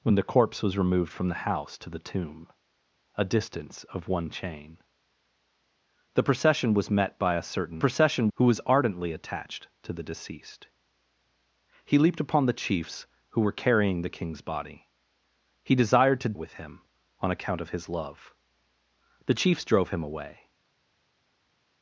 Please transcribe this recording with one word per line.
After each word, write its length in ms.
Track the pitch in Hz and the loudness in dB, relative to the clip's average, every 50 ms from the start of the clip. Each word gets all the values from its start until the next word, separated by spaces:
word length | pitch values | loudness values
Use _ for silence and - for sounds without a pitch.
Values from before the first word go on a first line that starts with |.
| _ | _
When 120 | 123 104 | 4 4
the 80 | 98 95 | 4 2
corpse 400 | - - 127 117 110 - - - | 4 4 4 4 4 0 -4 -2
was 160 | 101 92 98 | -2 0 2
removed 320 | 92 90 90 90 87 80 | 2 2 2 2 0 -2
from 160 | - - 92 90 | -4 -4 -2 -2
the 160 | 85 - - | -2 -2 -4
house 320 | 107 95 - - - - | -4 -4 -4 -6 -10 -14
to 120 | - - 87 | -16 -14 -12
the 100 | 82 80 | -12 -12
tomb, 480 | _ - - 95 87 76 76 80 82 _ _ _ _ _ _ _ _ _ _ _ _ _ _ | _ -6 -6 -6 -6 -6 -10 -16 -20 _ _ _ _ _ _ _ _ _ _ _ _ _ _
a 80 | - 104 | -4 -2
distance 580 | 92 - 110 95 - - 82 76 71 - - - - - | 0 0 0 0 -2 -10 -10 -10 -10 -16 -18 -18 -10 -10
of 140 | 92 82 | -10 -2
one 240 | - 92 87 85 80 | -2 -2 0 -2 -4
chain, 480 | - - - 90 80 76 73 78 80 _ _ _ _ _ _ _ _ _ _ _ _ _ _ _ _ _ _ _ _ _ _ _ _ _ _ _ _ | -6 -8 -8 -8 -10 -10 -16 -18 -20 _ _ _ _ _ _ _ _ _ _ _ _ _ _ _ _ _ _ _ _ _ _ _ _ _ _ _ _
the 80 | - 113 | 0 2
procession 500 | - 123 - - 156 147 - - 117 107 | 2 0 4 4 2 4 4 2 2 2
was 160 | 104 95 - | 2 2 2
met 300 | 104 101 98 - _ _ | 2 2 2 0 _ _
by 160 | 101 90 87 | 0 0 0
a 80 | 85 - | 0 -2
certain 400 | - - - 87 78 82 80 | -4 -4 -4 -4 -4 -2 0
procession 500 | - 131 - - - - - - 117 107 - | 0 0 4 4 4 4 4 2 0 0 4
who 100 | - 123 | 4 4
was 160 | 120 117 - - | 4 4 2 2
ardently 460 | - 131 139 131 113 92 87 87 85 | 2 2 4 4 2 -2 -2 -4 -6
attached 560 | 80 78 - - - 82 - - - - - _ _ _ - | -6 -6 -8 -8 -10 -10 -8 -12 -16 -16 -16 _ _ _ -10
to 80 | - | -10
the 100 | 90 82 | -8 -8
deceased. 640 | 80 - 80 - - - 82 73 - - - _ - _ _ _ _ _ _ _ _ _ _ _ _ _ _ _ _ _ _ _ _ _ _ _ _ | -8 -10 -10 -10 -10 -12 -12 -14 -14 -20 -20 _ -20 _ _ _ _ _ _ _ _ _ _ _ _ _ _ _ _ _ _ _ _ _ _ _ _
He 140 | - 151 143 | 2 4 4
leaped 220 | 151 175 165 - | 4 4 2 0
upon 260 | 156 - - 147 135 | -4 0 2 2 2
the 120 | 123 120 - | 2 0 -2
chiefs 480 | - - 98 85 82 - - - - _ _ _ _ _ | -2 -2 -2 -2 -2 -6 -12 -16 -16 _ _ _ _ _
who 120 | - 117 | -2 0
were 120 | 110 104 - | 0 0 -2
carrying 480 | - - 127 120 107 104 98 92 87 | 0 2 4 4 4 4 2 0 -2
the 140 | 85 87 - | -4 -6 -6
King's 260 | - 92 82 78 - | -6 -8 -8 -8 -8
body; 480 | - - 80 76 73 76 73 71 _ _ _ _ _ _ _ _ _ _ _ _ _ _ _ _ _ | -8 -8 -6 -6 -8 -10 -16 -20 _ _ _ _ _ _ _ _ _ _ _ _ _ _ _ _ _
he 120 | - 135 | 0 2
desired 460 | 127 120 101 127 120 131 135 139 123 | 2 4 4 6 6 6 4 2 2
to 160 | - 117 | -2 -4
with 220 | 104 85 80 - - | -4 -4 -10 -12 -10
him 300 | - 80 76 76 - _ _ _ _ _ _ _ _ | -14 -14 -14 -16 -20 _ _ _ _ _ _ _ _
on 100 | - 92 | -2 -2
account 300 | 90 - - - 95 85 | -2 -2 -2 -4 -4 -4
of 80 | 82 - | -4 -6
his 180 | - 87 - | -6 -8 -6
love. 480 | - 87 85 78 71 73 - - - _ _ _ _ _ _ _ _ _ _ _ _ _ _ _ _ _ _ _ | -6 -6 -6 -6 -8 -12 -16 -20 -20 _ _ _ _ _ _ _ _ _ _ _ _ _ _ _ _ _ _ _
The 100 | - 120 | -2 -2
chiefs 260 | - - 185 175 - | 2 4 2 2 2
drove 280 | - - 113 101 90 - | 2 2 4 4 4 2
him 120 | - 85 | -2 -6
away. 440 | 80 73 76 76 71 73 78 - _ _ _ _ _ _ _ _ _ _ _ _ _ _ _ _ _ _ _ _ _ _ _ _ _ _ _ _ | -4 -6 -6 -8 -10 -12 -14 -20 _ _ _ _ _ _ _ _ _ _ _ _ _ _ _ _ _ _ _ _ _ _ _ _ _ _ _ _